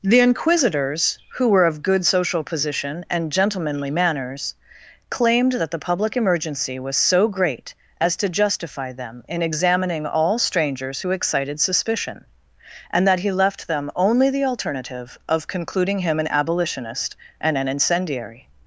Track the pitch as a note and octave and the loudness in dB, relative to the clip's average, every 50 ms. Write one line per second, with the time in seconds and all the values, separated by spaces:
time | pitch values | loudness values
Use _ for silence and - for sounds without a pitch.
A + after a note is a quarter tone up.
0 | - G3 A3+ B3 B3 B3 A#3+ - - D#4 F4 E4 D4 G#3 D3+ C#3+ C#3 C3+ D3 E3 | 4 6 6 8 8 6 4 2 2 2 2 4 2 2 2 0 -2 -2 -2 0
1 | - - - - - - - - B3+ A#3 G3+ F#3+ F3+ E3 D#3 D3+ C#3+ F#3+ F#3+ F#3+ | -2 -2 -2 -4 -16 -18 -2 0 4 4 6 6 6 4 2 0 0 2 2 2
2 | F3 - - F#3 F3+ - - E3 D3 - E3+ D3 D3+ D3+ C#3+ - - C#3+ D3 F3 | 2 2 2 2 0 0 -2 -4 -4 -4 -4 -4 -2 -2 -4 -4 -4 -6 -6 -8
3 | F3 - - E3+ E3 D#3 C#3+ F#3 G3 G#3+ G#3 F#3+ E3 D3+ D3 C#3+ C#3+ C#3 D3 E3+ | -6 -4 -2 -2 -2 0 0 2 2 2 0 -2 -2 -2 -2 -2 -2 -2 0 2
4 | F3+ F3 D3+ C#3+ B2+ B2+ C3+ C#3 - - - _ _ _ - - - - - _ | 2 2 0 -2 -4 -6 -8 -8 -8 -10 -10 _ _ _ -20 -20 -20 -20 -20 _
5 | _ _ - - B3 A#3 A#3 A#3+ B3 C4 B3+ A3+ E3+ D3+ - D#3+ - - F3 F3+ | _ _ -2 2 2 4 4 4 2 2 2 0 -2 -2 -4 -6 -2 -2 0 0
6 | G#3 A3 - B3+ A3+ G3 F3 E3 - D#3+ D3 - - - B2+ C3 C3 C3+ C3+ - | 0 -2 0 0 2 2 2 2 0 -6 -6 -6 -6 -6 -6 -6 -6 -4 -2 0
7 | - - F#3 F3+ G#3 A3+ F#3+ F#3+ F#3 D#3 B2 - _ - - _ _ _ _ _ | 2 4 4 4 4 2 2 0 0 0 -2 -6 _ -20 -20 _ _ _ _ _
8 | D#3+ F3+ - - G#3+ F#3 E3 G3+ G#3 G3+ G3+ - - D3+ - D3 C3 B2+ B2 B2+ | 0 0 0 0 -2 -2 2 2 2 2 0 -4 -6 -8 -6 -6 -6 -6 -6 -8
9 | B2+ A2+ A#2 B2 - - E3+ E3+ E3+ E3 D#3 D3 F3 F3 F3+ F#3 F#3 F3+ E3+ D#3 | -10 -10 -10 -14 -10 -6 -2 -2 -2 -2 0 2 2 4 4 2 2 -2 -2 -2
10 | D3+ D3 - D#3+ D#3 F3 A3 B3 - - - F3 D#3 C#3+ C3+ - C3+ C3 C3+ - | -4 -2 0 2 2 2 2 0 -2 -2 0 0 0 0 -2 -4 -6 -6 -6 -4
11 | - F#3 F#3 F#3 - - - C#3+ C#3 C3+ D3 D3+ - - F3+ - - A3+ A3+ - | -2 -2 -2 -2 -2 -2 -2 -2 -2 -2 -2 -2 -2 0 0 -2 0 -2 -2 -2
12 | - - G2+ - - _ _ _ _ _ _ _ - - - - - - - - | -4 -8 -8 -12 -16 _ _ _ _ _ _ _ -20 -20 -20 -20 -14 -2 0 2
13 | F#3+ G3 F#3 F3+ F3+ G#3 F#3+ F#3 F#3+ G3 - - - - D#3+ D3 C#3+ C#3+ - - | 4 4 2 2 0 -2 2 2 2 2 0 -4 -6 -4 -4 -2 -2 -4 -2 2
14 | F#3 G#3 A#3 B3 C4 C#4 C4 C#4 C#4 C4 B3 A#3 - F3+ C#3+ C3+ B2 - C3 B2 | 2 4 4 4 4 4 2 0 0 0 -2 -2 -4 -4 -4 -4 -6 -6 -8 -8
15 | B2 B2 - - _ - D#3+ D#3+ - - - F3+ E3+ - - F#3+ F3+ F3+ G3+ G3 | -10 -12 -16 -16 _ -2 -2 0 0 -4 -6 -6 -6 -2 -2 0 0 0 0 -2
16 | F3 E3+ D#3 D#3 D#3 - - D3 D3 D#3 E3+ F3 F3 D#3+ - C3+ A#2+ A2+ A#2+ - | 0 0 0 0 0 0 0 0 0 2 0 0 0 -2 -4 -8 -8 -8 -6 -6
17 | - - - _ - - _ _ - D#3+ D3+ C3+ C3+ C3+ C#3 C#3+ - - E3+ F3+ | -8 -8 -10 _ -20 -20 _ _ -2 0 0 0 -2 -2 -2 -2 0 0 0 0
18 | F#3 E3 C#3 B2 A2+ G#2 A2+ B2 - _ - - - | 0 -2 -4 -4 -6 -8 -12 -16 -20 _ -20 -20 -20